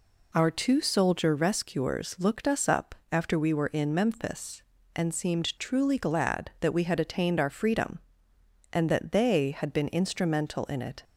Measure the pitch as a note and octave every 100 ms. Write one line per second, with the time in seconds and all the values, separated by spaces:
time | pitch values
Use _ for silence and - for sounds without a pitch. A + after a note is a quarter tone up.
0 | _ _ _ E3+ D#3+ - - C4+ - -
1 | F#3 F3 D#3+ D3 E3 G#3+ - D3 B2+ C2+
2 | - - F#3 A#3 C#4+ C#4+ - D#3 - -
3 | _ E3 - E3 D#3 D3+ D3 D3+ D3 D#3
4 | A3 A3 G3 - - - _ _ _ -
5 | E3+ - F3+ E3+ E3+ - - B3+ C#4 C4+
6 | D#3+ D#3+ C3+ - - - D#3+ E3+ E3+ E3
7 | D#3+ - F3 E3+ C#3 - A3 A3+ - -
8 | _ _ _ _ _ _ _ F3 D#3+ D#3
9 | - F#3+ B3 F3 C#3 D3 D3 D3 C#3+ E3+
10 | F#3 - F3 D3+ D3+ - - C#3 A#2+ C3
11 | -